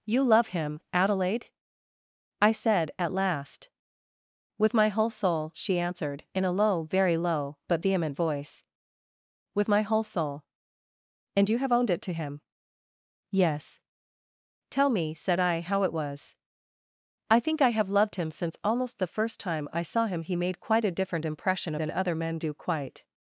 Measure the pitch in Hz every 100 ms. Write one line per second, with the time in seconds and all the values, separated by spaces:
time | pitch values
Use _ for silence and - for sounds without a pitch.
0 | - 240 262 220 233 175 151 151 _ 180
1 | 196 196 185 220 - _ _ _ _ _
2 | _ _ _ _ 214 220 233 196 160 -
3 | 175 190 196 151 139 - - _ _ _
4 | _ _ _ _ _ - 214 233 214 196
5 | 226 - 190 165 156 - - 180 175 -
6 | 147 143 _ 190 185 185 214 175 160 185
7 | 190 165 170 156 143 151 - 170 190 190
8 | 160 139 165 143 147 - _ _ _ _
9 | _ _ _ _ _ 202 208 208 208 220
10 | 220 185 151 143 _ _ _ _ _ _
11 | _ _ _ - 202 233 262 247 240 175
12 | - 165 147 143 _ _ _ _ _ _
13 | _ _ _ 190 170 151 - - _ _
14 | _ _ _ _ _ _ _ - 285 220
15 | 156 160 - 175 180 165 165 202 196 165
16 | 147 143 - - _ _ _ _ _ _
17 | _ _ _ 233 311 320 254 220 190 202
18 | 208 - 160 - 165 - 202 240 254 -
19 | 180 - - - 196 160 147 170 170 226
20 | 226 175 160 175 180 180 - 226 214 170
21 | 190 165 160 156 - 185 - 151 156 -
22 | 185 160 165 165 160 151 - 156 135 -
23 | _ _